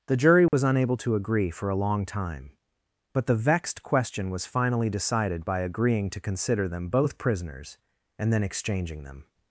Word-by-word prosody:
The 135 -2 +2
jury 170 +6 +8
was 145 -5 +3
unable 130 -2 +3
to 115 0 -1
agree 105 -3 0
for 100 +4 -5
a 95 - -1
long 100 0 -1
time; 85 -8 -8 0.6
but 130 -3 -1
the 125 - +4
vexed 150 +10 +1
question 110 -8 -1
was 95 0 -5
finally 125 -3 0
decided 100 -4 -1
by 95 -1 -2
agreeing 100 +3 0
to 105 - -8
consider 100 +2 -1
them 85 0 -7
both 135 +7 +1
prisoners, 85 - -4 0.4
and 110 +1 0
then 110 - +2
exchanging 90 -6 -4
them. 70 0 -17
105 Hz, 175 wpm, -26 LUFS, 90-125 Hz, 0.6 s, jury